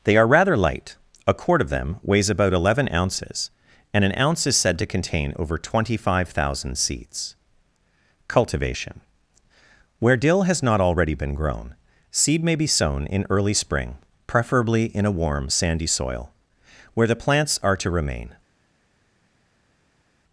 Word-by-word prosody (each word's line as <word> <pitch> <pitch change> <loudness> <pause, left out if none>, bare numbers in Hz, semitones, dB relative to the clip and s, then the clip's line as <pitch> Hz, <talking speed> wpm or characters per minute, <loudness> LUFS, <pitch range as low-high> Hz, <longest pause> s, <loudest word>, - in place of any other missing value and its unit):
They 105 0 +4
are 110 - +8
rather 175 +9 +5
light; 70 -5 -2 0.3
a - - +5
quart - - +1
of - - -3
them 70 - -4
weighs 100 0 +2
about 100 -3 +2
eleven 85 - +2
ounces, 90 +3 -3 0.4
and 105 - +3
an 95 0 0
ounce 155 +4 +2
is 130 - +5
said 90 -3 +3
to - - -2
contain 85 -5 -3
over 80 -2 -5
twenty 110 +5 -2
five 90 -4 0
thousand 70 -4 -4
seeds. - - -3 0.9
Cultivation. 65 -3 -2 1.0
Where 120 +3 +4
dill 165 +10 +3
has 180 -6 +1
not 110 -5 +3
already 90 -3 +1
been 70 -1 -6
grown 75 -3 -6 0.3
seed 160 +3 +3
may 165 -1 +2
be 155 0 -1
sown 75 - +1
in 100 +4 -4
early 100 +2 +1
spring, 65 -9 -2 0.3
preferably 115 -1 +1
in 105 -2 -3
a 105 - +2
warm 75 -7 -3
sandy 80 -1 0
soil, 65 -6 -2 0.6
where 115 +1 +3
the 115 - +1
plants 145 +3 +1
are 100 -1 +1
to 90 - -3
remain. 70 -8 -5
95 Hz, 150 wpm, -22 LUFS, 75-115 Hz, 1.0 s, are